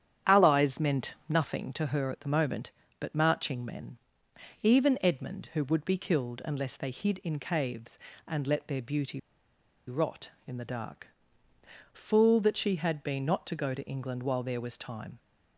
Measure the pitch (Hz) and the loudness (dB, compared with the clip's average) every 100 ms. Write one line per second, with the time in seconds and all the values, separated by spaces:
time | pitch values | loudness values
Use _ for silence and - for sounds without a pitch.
0 | _ _ - 202 175 143 143 - 151 139 | _ _ 4 8 8 8 4 2 0 0
1 | - - - 160 - - 131 - 147 143 | -2 -12 -2 0 0 -4 -6 -4 -2 -2
2 | 135 - 143 147 147 113 - _ _ _ | -2 -4 -2 0 0 -2 -8 _ _ _
3 | 151 151 160 165 - 123 120 - 117 123 | -6 2 2 2 -2 -4 -6 -8 -12 -16
4 | _ _ _ - - - 214 254 277 254 | _ _ _ -20 -20 -2 4 6 4 4
5 | 185 139 - - - 156 135 156 - 190 | 2 0 -6 -8 -4 -4 2 0 2 -2
6 | - 156 123 120 - 143 135 - 135 127 | 2 0 0 -6 -4 -4 -4 -4 -8 -2
7 | 202 196 175 147 - 165 131 113 117 - | -2 -2 -4 -6 -2 -2 -2 -6 -12 -18
8 | - - - 156 135 147 - 135 120 147 | -20 -20 -6 -4 0 -2 0 -6 -2 -4
9 | 139 135 _ _ _ _ _ _ - 127 | -4 -8 _ _ _ _ _ _ -8 -2
10 | 156 - - _ - 123 117 123 110 - | -2 -2 -18 _ -10 -10 -6 -6 -8 -12
11 | - _ _ _ _ _ - - - - | -20 _ _ _ _ _ -20 -20 -20 -20
12 | - 214 226 226 208 226 208 175 170 151 | 2 6 6 6 4 0 -2 0 0 -2
13 | 147 139 135 185 - 156 139 135 - 135 | -4 -2 0 -2 -2 -4 -4 -4 -6 -6
14 | 127 123 123 127 123 120 120 - - 110 | -6 -4 -2 -2 -2 -4 -6 -8 -10 -10
15 | - 120 _ _ _ | -10 -16 _ _ _